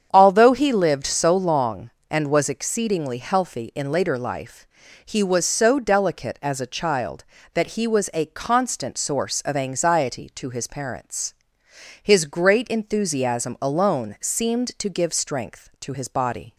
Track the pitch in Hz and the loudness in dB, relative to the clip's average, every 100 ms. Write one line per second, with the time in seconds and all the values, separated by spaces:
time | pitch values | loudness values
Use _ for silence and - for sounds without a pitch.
0 | _ 190 196 190 240 247 285 220 165 139 | _ 8 8 10 8 6 2 4 2 2
1 | - - 165 190 180 151 120 95 117 _ | -2 0 2 4 2 2 0 -4 -14 _
2 | _ 156 143 147 139 127 - - 226 185 | _ -4 2 2 0 -6 -6 -4 -2 -2
3 | 143 123 - 190 175 123 113 - 139 160 | -2 -6 -2 -2 -2 -8 -8 -8 -2 0
4 | 185 127 120 87 - - _ _ - - | 0 -2 -4 -8 -12 -20 _ _ -20 -20
5 | - 214 190 180 - - 226 277 220 196 | -4 -2 2 2 0 2 4 4 2 2
6 | 190 - 117 - 143 135 123 - 170 135 | 2 -4 -10 -6 -6 -4 -6 -6 -4 -2
7 | 104 67 _ - - - 165 - 226 220 | -4 -10 _ -20 -6 -4 -2 -2 0 0
8 | - 160 156 - - 240 254 - 123 - | 0 -4 -6 -8 0 0 0 -6 -8 -6
9 | - 139 101 - - 143 131 131 170 170 | -4 -2 -2 -4 -4 -4 -4 -2 0 2
10 | 127 - - - 135 120 - 147 139 98 | 0 -6 -16 -12 -10 -8 -10 -10 -10 -10
11 | - - - _ _ _ _ - - - | -12 -10 -10 _ _ _ _ -20 -20 -10
12 | - 202 151 170 185 214 233 226 208 208 | 2 2 2 2 4 4 0 -6 -2 -2
13 | 196 143 123 120 123 117 139 151 202 147 | -2 -2 -2 -2 -4 -4 -4 0 0 0
14 | 107 104 - - 226 240 247 - 208 175 | -4 -8 -6 -4 -2 -2 -4 -6 -6 -2
15 | 170 - - 139 110 - - _ - 135 | -2 -2 -4 -6 -6 -14 -20 _ -10 -8
16 | 120 139 123 110 - | -6 -2 -2 -4 -12